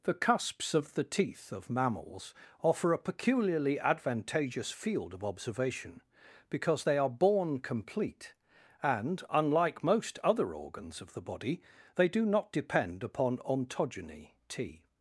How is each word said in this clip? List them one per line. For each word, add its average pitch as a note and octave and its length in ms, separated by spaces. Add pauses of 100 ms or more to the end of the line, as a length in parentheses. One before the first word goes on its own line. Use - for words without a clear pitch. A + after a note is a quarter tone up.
The F3 120
cusps - 580
of D3+ 220
the D3+ 80
teeth - 500
of - 160
mammals A2+ 640 (300)
offer E3 280
a - 160
peculiarly F3 720
advantageous C3 920
field G#2+ 420
of F#2 100
observation A#2 760 (480)
because D3 360
they D3 140
are C#3 120
born E3+ 500
complete, - 760 (480)
and C#3 480
unlike D#3 540
most G#3+ 400
other A#2+ 320
organs D2+ 460
of - 140
the F#2 80
body, G2+ 400 (320)
they F3+ 140
do A3 180
not G3+ 260
depend G#2 500
upon B2 360
ontogeny B2+ 960 (140)
(t. F2 360 (160)